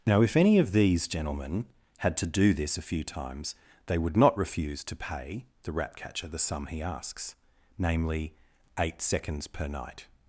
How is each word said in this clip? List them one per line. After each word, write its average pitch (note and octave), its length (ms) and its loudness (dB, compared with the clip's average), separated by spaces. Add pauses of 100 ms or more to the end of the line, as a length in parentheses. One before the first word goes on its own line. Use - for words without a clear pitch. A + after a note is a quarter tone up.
Now, G#2 160 6
if A#2 140 4
any G3+ 220 8
of C#3 140 4
these F#2+ 360 4
gentlemen D2+ 580 -4 (340)
had F2+ 180 0
to - 80 -2
do F#2+ 300 4
this D2 220 -4
a - 40 -8
few D#2+ 220 -4
times C#2+ 520 -10 (320)
they F2 100 0
would E2 180 0
not C3 220 6
refuse D#2 460 -6
to - 100 -10
pay E2 520 -10 (180)
the E2 80 -8
Rat D#2 240 -4
catcher - 320 -12
the D#2 100 -8
sum C#2+ 300 -6
he D#2+ 140 -6
asks, - 540 -10 (420)
namely, D#2+ 560 -2 (440)
eight E2 240 -2
seconds D#2+ 460 -4
per D2+ 200 -8
night. C2+ 380 -10 (220)